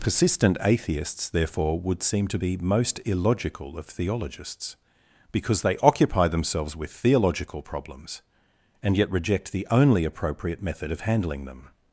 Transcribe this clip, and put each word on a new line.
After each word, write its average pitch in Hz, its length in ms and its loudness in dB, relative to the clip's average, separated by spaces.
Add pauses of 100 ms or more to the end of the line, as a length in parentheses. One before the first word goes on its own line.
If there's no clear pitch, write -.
Persistent - 600 4
atheists 90 680 0
therefore 82 500 0
would 90 220 -2
seem 101 280 0
to 92 100 -4
be 92 200 0
most 98 480 0
illogical 90 720 -2
of 78 80 -10
theologists: - 920 -6 (560)
because 104 280 0
they 92 180 2
occupy 120 500 4
themselves 78 440 -2
with 78 160 -8
theological 101 720 0
problems, 71 600 -12 (600)
and 98 160 2
yet 98 140 2
reject 92 400 0
the 98 180 -4
only 117 360 6
appropriate 80 580 -4
method 80 300 -4
of 80 80 -6
handling 87 420 -2
them. 65 280 -16 (220)